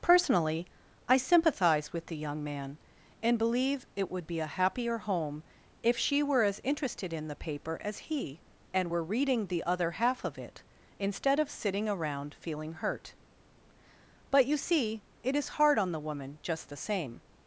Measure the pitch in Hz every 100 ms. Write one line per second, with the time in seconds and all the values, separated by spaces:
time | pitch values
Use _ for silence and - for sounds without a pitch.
0 | - 349 - 190 156 160 180 - - _
1 | - 262 - 349 330 - 175 151 - 170
2 | - 156 151 151 147 143 139 147 - -
3 | - - 226 233 233 247 262 277 - -
4 | 196 185 160 165 151 - 185 254 233 226
5 | 208 180 151 151 - - - _ 226 240
6 | - 285 285 269 208 196 - 285 262 -
7 | 175 160 156 147 170 147 - 156 208 202
8 | - 302 160 156 - - - 190 175 170
9 | 160 226 277 240 196 175 - 175 170 165
10 | 233 262 160 139 123 - - - - -
11 | 202 - 277 285 302 - 202 190 214 190
12 | 156 143 143 - 165 151 156 160 208 135
13 | - - _ _ _ _ - - - -
14 | - - - 277 254 294 - 330 220 220
15 | _ _ 247 285 - - 302 262 185 160
16 | 151 147 135 147 - 160 - 143 - 202
17 | 139 120 - -